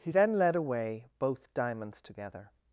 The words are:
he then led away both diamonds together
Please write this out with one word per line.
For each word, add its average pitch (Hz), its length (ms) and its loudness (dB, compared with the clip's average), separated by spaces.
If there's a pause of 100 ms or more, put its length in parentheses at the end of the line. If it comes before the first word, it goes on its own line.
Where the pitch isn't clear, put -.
he - 80 -8
then 202 280 4
led 175 200 4
away 120 520 -2 (120)
both 135 340 -4
diamonds 113 480 -4
together 101 520 -14 (200)